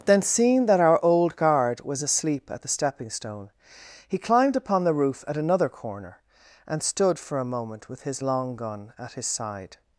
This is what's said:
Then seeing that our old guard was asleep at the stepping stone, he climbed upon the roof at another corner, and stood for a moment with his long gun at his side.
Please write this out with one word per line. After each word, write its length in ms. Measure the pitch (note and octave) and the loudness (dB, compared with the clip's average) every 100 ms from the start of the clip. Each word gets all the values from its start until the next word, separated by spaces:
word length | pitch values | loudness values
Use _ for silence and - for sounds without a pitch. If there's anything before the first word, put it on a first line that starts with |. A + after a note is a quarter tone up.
Then 160 | - G3+ | 6 4
seeing 440 | F#3 - A#3+ B3+ | 4 2 4 4
that 140 | A#3 F#3 | 4 6
our 240 | E3 E3 | 6 6
old 320 | E3+ E3+ E3+ | 4 4 2
guard 460 | - D#3+ D3 A#2+ A#2+ | 2 2 4 2 -2
was 200 | - C#3 | -6 -6
asleep 480 | C#3+ - D#3+ C#3+ - | -2 -2 0 -4 -6
at 140 | - | -12
the 60 | - | -8
stepping 420 | - D3 - A2+ | -4 -4 -4 -12
stone, 400 | - A2+ G#2 G2 _ _ - - - _ | -10 -10 -12 -14 _ _ -20 -20 -20 _
he 100 | F#3 | -8
climbed 380 | - A#3+ C4+ C4 | 2 4 4 0
upon 280 | - F#3+ | 0 0
the 100 | F3 | 2
roof 300 | D3 C#3 C3 - | 2 0 -2 -8
at 100 | D3 | -4
another 320 | D#3 F3+ D3 | 0 0 0
corner, 520 | - A#2 G2+ F2+ - _ _ - _ - | -4 -12 -12 -14 -18 _ _ -20 _ -8
and 160 | D#3 | -6
stood 380 | - - G3 D#3+ | -6 0 0 0
for 180 | - C#3+ | -4 -6
a 60 | |
moment 460 | B2 B2 A2+ G#2+ - | -4 -6 -8 -12 -14
with 140 | - | -12
his 180 | C#3+ C3 | -10 -6
long 340 | C3+ C3 B2+ A#2 | -2 -2 -4 -8
gun 380 | A2+ G#2+ G#2 - | -8 -10 -14 -16
at 160 | A#2 | -14
his 120 | - - | -10 -8
side. 520 | - A2 G2+ F#2 - _ | -6 -8 -10 -14 -20 _